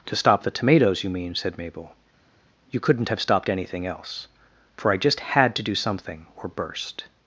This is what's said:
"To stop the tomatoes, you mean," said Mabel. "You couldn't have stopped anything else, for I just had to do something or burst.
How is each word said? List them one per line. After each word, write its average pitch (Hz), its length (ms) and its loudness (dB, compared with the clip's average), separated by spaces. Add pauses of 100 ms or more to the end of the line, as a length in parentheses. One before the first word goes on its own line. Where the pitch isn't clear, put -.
"To - 80 -4
stop 107 260 4
the - 100 -2
tomatoes, 117 520 4
you 95 80 -4
mean," 87 240 -6
said - 240 -6
Mabel. 82 360 -12 (720)
"You 127 100 -4
couldn't 120 300 0
have 110 120 -2
stopped - 280 2
anything 90 380 -4
else, - 400 -10 (480)
for - 160 2
I 95 60 2
just 143 220 2
had 127 360 4
to 117 80 -4
do 104 100 -2
something 90 600 -6
or - 120 -12
burst. - 600 -10 (180)